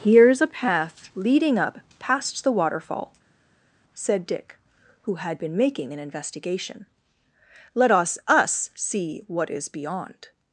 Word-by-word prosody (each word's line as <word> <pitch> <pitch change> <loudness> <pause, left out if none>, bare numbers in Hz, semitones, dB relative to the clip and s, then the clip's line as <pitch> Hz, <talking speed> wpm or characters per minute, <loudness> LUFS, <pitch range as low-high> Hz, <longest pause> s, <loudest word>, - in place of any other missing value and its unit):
"Here 230 +3 +10
is 260 - +1
a 315 - +6
path 160 - -2
leading 255 +6 +3
up - - -1 0.2
past 260 +2 -1
the 270 - +3
waterfall," 165 -6 -2 0.8
said 200 -6 -2
Dick, - - -7 0.5
who 205 -6 -4
had 165 0 -6
been 160 0 -7
making 265 - 0
an 145 - -10
investigation. 165 +8 -7 0.9
"Let 250 0 +5
us 175 -3 +4
us - - +4
see 195 -1 -4
what 170 -3 -3
is 145 - -6
beyond." 160 +4 -9
185 Hz, 135 wpm, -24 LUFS, 160-240 Hz, 0.9 s, Here